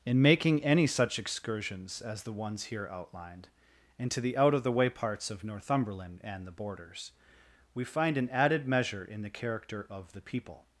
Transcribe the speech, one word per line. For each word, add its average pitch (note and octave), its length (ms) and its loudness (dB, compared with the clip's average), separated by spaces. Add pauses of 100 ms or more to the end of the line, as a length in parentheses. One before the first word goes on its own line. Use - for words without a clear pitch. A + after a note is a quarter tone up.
In B2 180 4
making D#3 420 6
any D3 240 6
such - 320 2
excursions G2+ 800 -8
as G#2+ 220 -8
the A2+ 100 -8
ones G#2 320 -6
here G#2 260 -8
outlined, F2+ 580 -12 (500)
into B2 200 -2
the B2 160 0
out C#3+ 200 6
of C3 80 0
the B2 80 0
way B2 180 4
parts G#2+ 400 -4
of G2 140 -10
Northumberland G2+ 800 -2
and F#2+ 240 -10
the F#2 40 -14
Borders, F2+ 600 -10 (640)
we B2 80 -4
find D#3 340 0
an B2 140 0
added C#3+ 360 4
measure B2 360 2
in G#2 180 -10
the G#2 80 -8
character G#2+ 640 -6
of G2 220 -12
the F#2+ 80 -12
people. F#2 420 -8 (160)